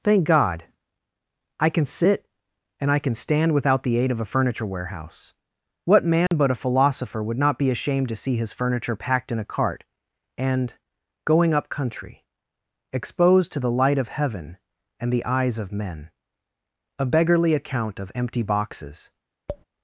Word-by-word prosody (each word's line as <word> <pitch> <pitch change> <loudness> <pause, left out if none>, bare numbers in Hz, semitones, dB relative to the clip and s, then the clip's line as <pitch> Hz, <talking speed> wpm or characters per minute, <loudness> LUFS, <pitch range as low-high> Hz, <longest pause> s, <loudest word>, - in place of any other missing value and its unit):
Thank 210 -3 +4
God, 125 - +3 1.0
I 160 - +4
can 160 -1 +1
sit 180 +8 +2 0.5
and 140 - -1
I 145 - +4
can 140 -4 -1
stand 155 +7 +1
without 135 -2 +2
the 120 -2 +1
aid 130 +2 +1
of 125 -3 -2
a 115 - -3
furniture 125 0 0
warehouse. 90 -4 -9 0.5
What - - +6
man 170 +1 +2
but 140 -2 +3
a 130 - +1
philosopher 130 -2 +1
would 115 +2 -4
not 145 +1 +2
be 140 -2 +2
ashamed 135 +1 -1
to 115 - -4
see 130 +4 -1
his 115 -2 -2
furniture 125 -1 -2
packed 130 +3 -2
in 115 -2 -2
a - - -4
cart - - -3 0.5
and 130 -2 -1 0.5
going 160 +1 +4
up 150 - 0
country 130 -6 -7 0.7
exposed 175 +7 +3
to 145 - -3
the 125 -2 -1
light 135 +3 +3
of 130 -4 -1
heaven 100 - -5 0.5
and 120 0 -2
the 120 -1 -1
eyes 125 -2 0
of 105 -3 -6
men, 90 -7 -7 0.9
a 135 - -1
beggarly 165 +3 +4
account 120 -8 -3
of 95 -1 -9
empty 125 -1 -3
boxes? 105 -8 -4
130 Hz, 165 wpm, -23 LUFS, 115-145 Hz, 1.0 s, What